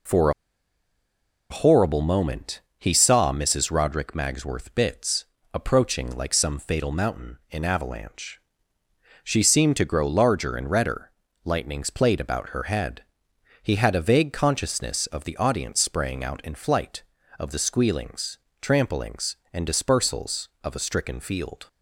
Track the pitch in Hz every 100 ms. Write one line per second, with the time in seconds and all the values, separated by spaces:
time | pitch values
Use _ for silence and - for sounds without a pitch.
0 | - 92 76 71 _ _ _ _ _ _
1 | _ _ _ _ _ - 147 156 90 76
2 | 78 95 87 - - - _ _ - 85
3 | - 123 78 69 73 71 65 80 76 76
4 | 71 80 67 65 - 62 - - 113 -
5 | - - - _ _ - - 131 123 -
6 | - 62 65 - 78 71 - 80 69 78
7 | 107 - 60 60 _ 80 85 90 65 58
8 | 52 - - - _ _ _ _ _ _
9 | _ - - 110 101 151 156 139 82 82
10 | 73 85 120 101 71 60 67 101 117 -
11 | - _ _ _ 85 85 60 71 - -
12 | 127 87 67 62 - 65 78 107 76 64
13 | _ _ _ _ _ _ - 104 117 92
14 | 82 131 151 - 143 139 82 - 60 -
15 | - 73 85 - 123 104 62 - - 80
16 | 67 65 64 69 82 76 - 135 - -
17 | _ _ _ - 76 73 - 123 120 76
18 | 57 - - - _ _ - 139 120 69
19 | 57 - - - _ 90 82 - - 131
20 | - - - - - _ 76 71 - 87
21 | - 64 - 95 82 - - _